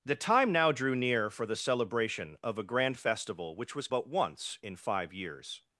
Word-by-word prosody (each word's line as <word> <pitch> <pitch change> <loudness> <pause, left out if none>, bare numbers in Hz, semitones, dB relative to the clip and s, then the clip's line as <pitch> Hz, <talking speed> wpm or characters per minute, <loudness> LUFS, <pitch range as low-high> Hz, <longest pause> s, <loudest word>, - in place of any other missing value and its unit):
The 145 +2 0
Time 240 - +5
now 160 -2 +6
drew 130 -2 0
near 120 -4 +2
for 115 - -5
the 110 0 -3
Celebration 115 -10 -1
of 115 -2 -4
a 110 - -3
grand 130 +4 +1
Festival, 90 -8 -3
which - - -8
was - - -4
but - - -1
once - - -2
in 95 -3 -10
five 90 0 -3
Years. 95 -1 -9
115 Hz, 195 wpm, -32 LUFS, 100-130 Hz, -, now